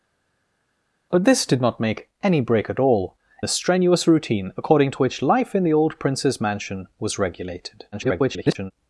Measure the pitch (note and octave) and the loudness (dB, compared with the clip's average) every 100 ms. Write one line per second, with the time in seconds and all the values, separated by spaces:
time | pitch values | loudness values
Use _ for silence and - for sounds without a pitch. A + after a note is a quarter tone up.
0 | _ _ _ _ _ _ _ _ _ _ | _ _ _ _ _ _ _ _ _ _
1 | _ F3+ A3 C4 - C3 B2 - A2+ G#2 | _ 2 4 2 2 0 0 0 -4 -4
2 | - _ G3+ E3 A#2 A2+ - G#2 C3+ A2 | -10 _ 0 0 2 0 0 0 2 2
3 | F2+ _ _ - G#2 - - F#3 F3+ F3 | -2 _ _ -8 -6 -2 0 2 2 2
4 | - D#3+ - G#2+ F#2 - - D3+ C#3 - | 4 2 2 -4 -4 -10 2 4 2 0
5 | C3 - C#3 A#3+ A#3 G3 F3 D#3 D#3 - | -2 0 0 0 0 -2 2 2 0 -2
6 | C#3+ C3+ C#3 A#2 G#2 G#2 - F#2+ F#2 _ | -4 0 -2 0 -4 -4 -8 -10 -12 _
7 | G#2+ - F#2+ - F2+ F2 - _ - G2+ | -6 -2 -4 -4 -10 -10 -14 _ -16 -6
8 | C3 F2+ C3 A2+ - - F#2+ _ | -4 0 0 0 -2 -2 -10 _